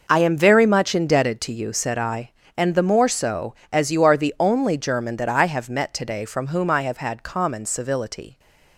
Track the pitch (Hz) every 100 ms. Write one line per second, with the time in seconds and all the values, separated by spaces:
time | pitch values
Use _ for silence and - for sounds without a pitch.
0 | - 160 170 160 180 214 226 196 190 180
1 | 160 147 127 113 - 117 107 107 131 120
2 | 117 113 120 _ _ - 175 175 180 214
3 | 247 - 120 90 110 - _ 151 143 160
4 | 160 151 147 - 185 247 254 147 139 123
5 | 117 117 120 123 175 143 120 127 - -
6 | 117 107 110 135 135 175 180 151 135 123
7 | 131 113 - 185 175 110 107 - 123 135
8 | 107 - - - _ _ _